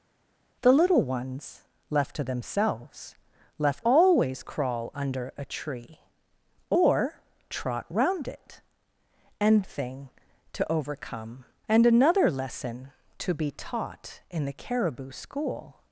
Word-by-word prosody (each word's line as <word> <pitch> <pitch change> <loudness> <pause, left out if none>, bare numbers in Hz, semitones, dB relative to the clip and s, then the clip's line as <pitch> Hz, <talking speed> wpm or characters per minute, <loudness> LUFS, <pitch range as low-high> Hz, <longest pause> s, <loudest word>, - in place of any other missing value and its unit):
The 250 0 +8
little 335 +1 +6
ones, 130 +1 -6 0.3
left 145 -3 0
to 145 - -1
themselves, 125 - -3 0.4
left 145 - 0
always 260 - +5
crawl 120 -5 -3
under 130 -3 -4
a 140 - -7
tree, 140 +1 -8 0.7
or 355 - +3 0.3
trot - - -4
round 365 -7 +1
it. - - -12 0.8
And 210 0 +5
thing 135 -6 -8 0.4
to - - -2
overcome, 130 -6 -5 0.2
and 225 +2 +7
another 270 +11 +6
lesson 130 -1 -5 0.3
to 180 - -1
be 150 -2 -2
taught - - -7
in 155 -5 -2
the 140 - -5
caribou 145 - -3
school. 285 - -6
145 Hz, 115 wpm, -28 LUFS, -, 0.8 s, The